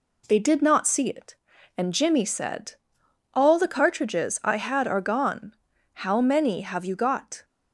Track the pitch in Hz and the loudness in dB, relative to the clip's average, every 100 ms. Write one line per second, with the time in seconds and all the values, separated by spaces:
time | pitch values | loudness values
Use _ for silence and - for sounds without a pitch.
0 | _ _ - 214 214 302 302 302 - - | _ _ 0 2 4 2 4 2 0 -2
1 | 240 - - _ _ _ - - 180 175 | -4 -6 -18 _ _ _ -12 -4 -2 0
2 | 320 302 190 - 139 - - - _ _ | 2 2 0 -4 -6 -8 -12 -20 _ _
3 | _ _ _ 254 277 339 - - 311 - | _ _ _ 2 4 4 2 2 2 2
4 | 233 175 120 - - 214 220 277 262 196 | -4 -2 -2 -2 -2 -2 -2 -2 0 -2
5 | 185 233 254 - 214 _ _ _ _ - | -2 -2 -2 -4 -14 _ _ _ _ -10
6 | 190 214 254 285 285 170 190 185 185 190 | -2 2 4 2 2 -2 -6 -6 -4 -2
7 | 240 269 - - _ _ _ | -2 -2 -6 -20 _ _ _